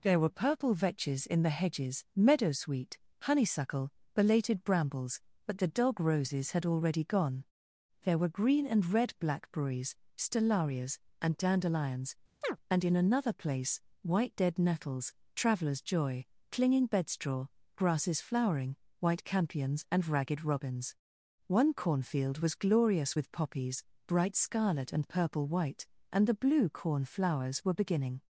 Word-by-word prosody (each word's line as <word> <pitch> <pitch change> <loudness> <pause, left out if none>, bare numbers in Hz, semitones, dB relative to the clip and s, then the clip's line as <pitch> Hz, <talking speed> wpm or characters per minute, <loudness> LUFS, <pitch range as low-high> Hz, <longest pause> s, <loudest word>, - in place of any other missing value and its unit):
There 185 -4 +4
were 160 0 +3
purple 275 - +1
vetches 165 -7 -1
in 165 -1 +2
the 165 - +3
hedges, 150 -5 -2
meadowsweet, 155 - +3 0.2
honeysuckle, 145 - +1 0.2
belated 220 -1 +4
brambles 140 -10 0 0.3
but 210 -3 -4
the 190 -2 +1
dog 240 +7 +1
roses 140 -4 0
had 175 -1 -1
already 165 -1 +1
gone; 150 -8 0 0.6
there 175 -3 +2
were 175 +1 +1
green 260 - +3
and 220 -7 +2
red 225 +7 +2
blackberries, 140 -4 -3 0.2
stellarias, 160 - 0 0.2
and 165 -1 +1
dandelions, 160 -8 0 0.5
and 180 -1 +2
in 175 0 +3
another 230 +7 +3
place 135 -7 -2 0.2
white 195 +7 0
dead 180 -3 +1
nettles, 155 -8 -1 0.2
traveller's 165 - +1
joy, 135 -8 -2 0.3
clinging 255 0 +4
bedstraw, 145 - -1 0.3
grasses 170 -3 +1
flowering, 170 - 0 0.3
white 170 -1 +1
campions, 155 -5 -1
and 180 -2 +2
ragged 150 +1 -1
robins. 135 -4 -3 0.5
One 255 +12 +4
cornfield 140 - -1
was 165 -1 0
glorious 200 -8 +3
with 150 -3 -3
poppies, 135 -5 -3 0.2
bright 175 +3 +1
scarlet 195 - +2
and 150 -2 -1
purple 165 -5 -1
white, 165 -3 -3 0.3
and 200 +2 +5
the 235 - +3
blue 265 - +3
corn 145 -2 -2
flowers 140 -5 -2
were 185 - +2
beginning. 150 -10 -2
165 Hz, 135 wpm, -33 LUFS, 140-200 Hz, 0.6 s, and